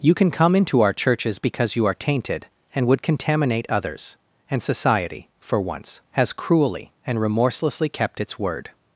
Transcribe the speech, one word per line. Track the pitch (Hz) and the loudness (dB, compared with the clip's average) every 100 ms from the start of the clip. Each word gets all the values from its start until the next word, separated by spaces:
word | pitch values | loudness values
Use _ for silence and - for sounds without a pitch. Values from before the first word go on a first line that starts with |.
You | 143 | 4
can | 175 185 | 4 2
come | - 170 | 4 4
into | 190 190 127 | 4 4 4
our | 104 | 4
churches | 95 - 120 117 104 | 2 0 0 -2 -2
because | 127 - 120 | -4 -2 -2
you | 120 | 2
are | 107 | 0
tainted | 95 - 143 - 80 - _ _ | 0 -2 -2 -2 -8 -8 _ _
and | 139 123 | -2 2
would | 135 | 2
contaminate | - 151 - 156 135 117 - | 2 0 0 0 0 -2 0
others." | 104 80 - - - _ _ _ | -2 -2 -8 -14 -14 _ _ _
And | 131 | -4
society, | - 123 139 107 87 - - _ | -2 0 2 2 0 -10 -16 _
for | - 113 | -4 -2
once, | 92 76 - - _ | -2 -8 -12 -16 _
has | - 123 | -2 -2
cruelly | - - 170 139 85 - _ | -4 0 2 2 -4 -14 _
and | - 113 | -6 -2
remorselessly | 110 107 123 - 156 - 156 | 0 2 0 0 -4 -2 -6
kept | - 113 - | -2 -4 -4
its | 107 - | -8 -4
word. | 98 78 - _ _ | -4 -6 -10 _ _